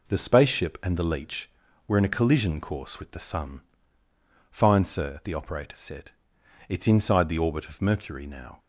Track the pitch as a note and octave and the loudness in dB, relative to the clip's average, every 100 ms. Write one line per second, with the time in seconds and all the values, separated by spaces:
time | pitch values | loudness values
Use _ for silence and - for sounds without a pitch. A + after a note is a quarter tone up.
0 | _ G2+ - B2 C#3 - E2 - F#2 F2 | _ -2 4 6 6 2 -4 -4 -4 0
1 | E2+ D2+ - - - _ _ _ - G2+ | 0 -2 -6 -12 -12 _ _ _ 0 2
2 | G2 - A#2 D3+ G#2+ D2+ - C#2+ C2+ - | 2 2 2 4 2 -4 -6 -8 -8 -12
3 | - - - E2 C2+ C2+ _ _ _ _ | -12 -8 -6 -6 -6 -12 _ _ _ _
4 | _ _ _ _ _ - A2 G2+ F2+ - | _ _ _ _ _ 2 4 6 4 -2
5 | D2 C#2 - D2+ - D2+ D2 - - C#2+ | -4 -8 -8 -8 -6 -10 -10 -12 -12 -12
6 | - _ _ _ _ _ - F#2+ - G#2+ | -18 _ _ _ _ _ -8 -2 4 4
7 | - F#2+ D#2+ D#2+ E2 D2+ - - G2 G#2+ | 4 4 4 0 0 -2 -10 -4 -2 -2
8 | - C2+ C#2+ C2+ A#1+ - | -4 -14 -12 -14 -16 -20